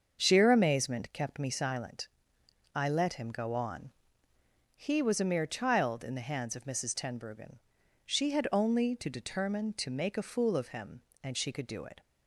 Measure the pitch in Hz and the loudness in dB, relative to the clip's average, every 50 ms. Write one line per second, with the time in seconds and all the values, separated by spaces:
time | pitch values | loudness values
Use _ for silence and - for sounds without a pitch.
0 | _ _ _ - - - 185 190 208 233 247 233 196 156 139 139 123 - 123 117 | _ _ _ 0 4 6 8 8 10 10 8 8 8 6 4 2 0 -2 -4 -6
1 | - - - - 147 139 _ - 143 131 - - 143 131 131 123 113 - - - | -6 -8 -4 -4 -4 -4 _ -4 -4 -4 -2 -2 -2 -2 -2 -4 -6 -8 -10 -14
2 | - - _ _ _ _ _ _ _ _ _ _ _ _ _ 151 143 143 147 160 | -14 -14 _ _ _ _ _ _ _ _ _ _ _ _ _ -2 0 2 2 2
3 | 180 175 - - 117 113 113 - 117 113 117 120 120 110 87 - - 131 _ _ | 2 0 0 -4 -6 -6 -4 -4 -4 -2 -2 -2 -2 -4 -6 -8 -12 -16 _ _
4 | _ _ _ _ _ _ _ _ _ _ _ _ _ _ _ _ - - 294 302 | _ _ _ _ _ _ _ _ _ _ _ _ _ _ _ _ -4 0 0 2
5 | 277 226 208 - 196 185 180 165 156 151 - - 247 254 247 208 147 120 113 117 | 2 2 2 2 2 2 2 0 0 -2 -4 -2 0 2 4 4 4 2 0 -4
6 | - - 131 127 117 131 151 135 120 117 - 123 - 139 127 - - 117 - - | -6 -6 -6 -6 -4 -4 -4 -4 -4 -4 -6 -8 -8 -6 -6 -4 -4 -4 -6 -4
7 | - 131 120 117 117 110 110 110 - - - - _ _ _ _ _ _ _ _ | -4 -6 -6 -6 -8 -10 -12 -12 -16 -18 -18 -20 _ _ _ _ _ _ _ _
8 | _ - - - 277 294 285 294 254 - - 196 214 226 233 240 240 240 247 240 | _ -4 -2 0 0 2 2 0 2 2 2 4 4 4 4 2 2 0 0 -2
9 | - 147 123 123 - - - - 196 196 208 208 220 220 - - - 127 127 135 | -4 -6 -6 -6 -10 -6 -4 -2 -2 -2 -2 -2 -2 -4 -4 -4 -4 -4 -2 -2
10 | 160 202 - 220 202 - - 247 240 226 190 139 120 - - 117 104 82 80 131 | -2 -2 -2 -4 -6 -4 0 2 2 4 2 2 -2 -2 -8 -10 -10 -10 -14 -18
11 | _ _ _ _ - 135 127 - - 143 123 - 131 - 110 92 67 - - - | _ _ _ _ -8 -6 -4 -4 -4 -4 -4 -6 -6 -6 -8 -8 -8 -10 -14 -18
12 | _ _ _ _ _ | _ _ _ _ _